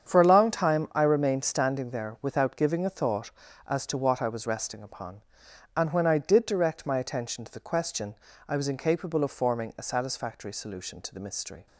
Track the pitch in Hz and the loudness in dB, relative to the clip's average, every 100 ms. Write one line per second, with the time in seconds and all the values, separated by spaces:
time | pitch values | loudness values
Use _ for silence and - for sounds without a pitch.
0 | - 180 175 190 226 - 170 156 160 - | 4 6 8 8 6 2 0 2 0 2
1 | 151 151 143 135 - - 131 135 123 123 | 4 4 2 0 -2 0 0 -2 -6 -6
2 | 110 113 139 143 131 - 151 165 185 - | -8 -6 -4 0 0 2 0 2 -2 -2
3 | 135 104 113 _ - - - 139 - 135 | 0 0 -4 _ -20 -20 -6 -6 -4 0
4 | 131 127 117 113 117 110 - 107 104 - | 2 2 -2 -4 -4 -4 -6 -10 -16 -12
5 | 90 98 _ _ - - - - 160 175 | -12 -12 _ _ -20 -20 -8 -2 0 2
6 | 170 156 - 208 233 196 165 - 147 131 | 2 2 6 4 4 0 0 0 -4 -2
7 | 127 135 120 - 113 110 - 165 165 - | -2 -6 -6 -10 -10 -14 -4 -4 -2 -6
8 | 104 110 - - - 147 139 135 160 170 | -8 -10 -20 -20 -6 -4 -2 -2 0 0
9 | 170 160 143 - 123 117 113 - - 127 | 0 -2 -2 0 0 0 -4 -8 -4 -4
10 | 131 - 120 - 104 - 110 95 - - | -4 -6 -8 -8 -12 -10 -10 -10 -10 -12
11 | - 95 98 - - - - | -12 -10 -10 -8 -10 -14 -20